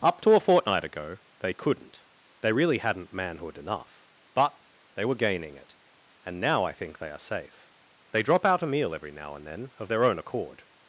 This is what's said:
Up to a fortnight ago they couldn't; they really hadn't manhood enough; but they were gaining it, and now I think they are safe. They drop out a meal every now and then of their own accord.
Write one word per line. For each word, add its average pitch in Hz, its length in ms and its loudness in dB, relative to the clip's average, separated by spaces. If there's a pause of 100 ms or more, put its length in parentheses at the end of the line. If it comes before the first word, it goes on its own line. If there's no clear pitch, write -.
Up - 200 2
to 220 120 8
a 208 60 8
fortnight 107 440 4
ago 78 360 -10 (220)
they 92 120 -2
couldn't; - 480 -4 (400)
they 110 100 2
really 139 280 2
hadn't 92 340 -2
manhood 85 420 -6
enough; 82 520 -10 (260)
but 139 260 2 (360)
they 101 100 -2
were 127 80 0
gaining 92 440 -2
it, - 180 -20 (500)
and 90 140 -8
now 123 240 0
I 80 100 -4
think 80 240 -10
they 78 140 -10
are 73 80 -14
safe. - 520 -10 (380)
They 110 140 0
drop 160 200 4
out 185 200 2
a 165 40 -4
meal 135 280 -2
every 76 160 -12
now 73 240 -12
and 73 100 -16
then 98 320 -12
of 101 120 -10
their 113 180 2
own 101 120 2
accord. 80 460 -8 (240)